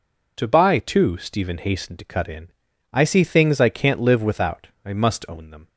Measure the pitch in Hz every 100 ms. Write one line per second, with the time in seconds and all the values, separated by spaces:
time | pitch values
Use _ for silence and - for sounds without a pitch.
0 | _ _ _ - 113 160 190 143 - 202
1 | 147 85 - 104 92 87 98 95 - 85
2 | - - 87 78 85 _ _ _ _ 127
3 | 156 196 165 165 156 139 120 - 139 127
4 | 120 123 107 - 87 - _ _ 98 101
5 | 113 - - 82 78 78 80